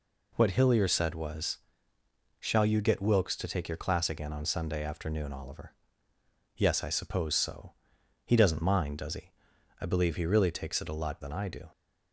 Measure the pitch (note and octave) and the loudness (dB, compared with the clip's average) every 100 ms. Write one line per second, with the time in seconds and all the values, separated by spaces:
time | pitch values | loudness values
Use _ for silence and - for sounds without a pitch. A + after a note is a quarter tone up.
0 | _ _ _ - A2 F2 C3 A#2 F#2+ - | _ _ _ 2 2 6 4 4 4 2
1 | E2 E2 D#2 D#2 - - _ _ _ _ | 0 -2 -8 -6 -8 -8 _ _ _ _
2 | _ _ _ _ - A2 G#2+ G#2+ G#2 G2 | _ _ _ _ 0 2 4 4 2 2
3 | G2+ G2+ - - - F#2 E2+ E2 - F2 | 2 2 2 -6 -4 -4 -4 -4 0 0
4 | - D#2+ D2+ D2+ D2 E2 D#2+ D#2 D2+ D2+ | 0 -4 -6 -4 -4 -2 -2 -2 -4 -6
5 | E2 D#2 D2 C#2 C2+ E2 D2+ _ _ _ | -4 -4 -4 -6 -10 -12 -16 _ _ _
6 | _ _ _ _ _ - F#2+ - D2+ - | _ _ _ _ _ 0 0 2 -4 -6
7 | - F#2+ D#2+ - - - F2+ _ _ _ | -4 -2 -2 -2 -4 -8 -16 _ _ _
8 | _ _ - A#2 G2 D#2+ E2+ G2 D2 D2 | _ _ 2 6 6 4 2 2 0 -4
9 | D2+ D#2+ - _ _ _ _ _ F2 F2+ | -6 -8 -12 _ _ _ _ _ -2 2
10 | F2 D#2+ E2 G#2+ F#2 - D#2+ - D#2+ D#2 | 2 0 2 4 2 0 -6 -6 -6 -4
11 | D2+ D2 C#2+ D#2 G2+ B1+ - _ _ _ | -4 -6 -6 -4 -4 -8 -14 _ _ _
12 | _ | _